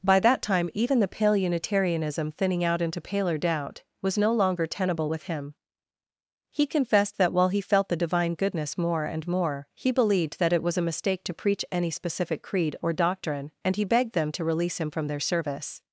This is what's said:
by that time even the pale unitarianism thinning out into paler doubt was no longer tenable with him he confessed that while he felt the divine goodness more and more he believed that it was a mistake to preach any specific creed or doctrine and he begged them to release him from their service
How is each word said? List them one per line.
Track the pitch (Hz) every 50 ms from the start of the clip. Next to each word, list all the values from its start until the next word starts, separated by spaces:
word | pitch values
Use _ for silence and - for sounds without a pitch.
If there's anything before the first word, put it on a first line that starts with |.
| -
by | 190 190 190
that | 180 226 262 -
time | - - 196 180 175 170 -
even | - 233 240 277 247
the | 208
pale | 180 - - 214 208 214
unitarianism | 202 185 180 175 170 - - 208 196 190 180 170 160 160 151 147 - 151 156
thinning | - - 190 185 180 175 175
out | 170 170 170
into | 175 165 165 175
paler | - - 202 202 196 180 165
doubt | 151 165 170 165 151 143 - - - _ _ _ _
was | - 190 180
no | 208 208 220 233
longer | 226 196 185 180 170 165
tenable | 160 - - 190 185 170 160 156 151
with | 160 160 -
him | - 165 151 143 143 147 _ _ _ _ _ _ _ _ _ _ _ _ _ _ _ _ _ _ _
he | _ - 294
confessed | 285 - 302 262 - - 202 202 - _
that | - 190 175 190
while | 180 185 185
he | 185 202
felt | 190 - 202 196 196 -
the | 175
divine | 160 175 160 180 175 175 170 170
goodness | - 196 196 190 165 151 147 -
more | - 170 170 170 160 151
and | - - 160 156
more | 175 175 185 180 156 143 139 143 _ _
he | - - 254
believed | 240 262 233 208 202 185 165 151 - -
that | 175 165 175
it | 160 151
was | 170 165
a | 185 170
mistake | 165 160 - - 202 190 - _
to | - 165
preach | - - 202 202 - - -
any | - 175 175 170
specific | 165 - - 170 - - 175 - 165 147
creed | - - - 185 170 156 - -
or | - 170 165
doctrine | 147 175 175 190 _ - 165 147 143 139 156 _ _ _
and | 190 180
he | 190 208
begged | 185 - 240 254 226 -
them | 180 156 151
to | - - 165
release | 160 160 165 175 175 - -
him | 165 151
from | - 160 151 147
their | 147 147
service | - - 180 170 156 147 139 147 - - - - _ _